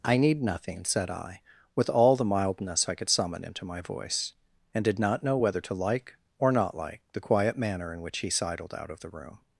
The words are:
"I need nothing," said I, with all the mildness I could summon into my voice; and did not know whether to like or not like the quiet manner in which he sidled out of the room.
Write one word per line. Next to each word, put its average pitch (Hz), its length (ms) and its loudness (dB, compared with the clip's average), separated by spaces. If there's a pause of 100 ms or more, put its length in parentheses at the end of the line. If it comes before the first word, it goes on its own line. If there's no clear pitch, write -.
"I 123 140 2
need 151 240 4
nothing," 87 440 -4
said 92 260 0
I, 87 300 -10 (340)
with 123 120 2
all 123 280 8
the 123 100 0
mildness 98 640 0
I 90 60 -4
could - 140 -6
summon 87 340 0
into 87 220 -12
my 90 160 -8
voice; - 520 -6 (400)
and 110 100 -2
did 104 140 2
not 107 240 0
know 135 160 0
whether 104 240 2
to - 140 -8
like 101 420 -4 (220)
or 131 140 4
not 104 260 0
like 80 240 -10 (120)
the 98 100 -10
quiet 107 340 2
manner 92 360 -4
in 85 80 -10
which 85 160 -10
he 98 120 -6
sidled 85 440 -4
out - 180 -10
of - 80 -12
the 82 100 -14
room. 78 300 -16 (200)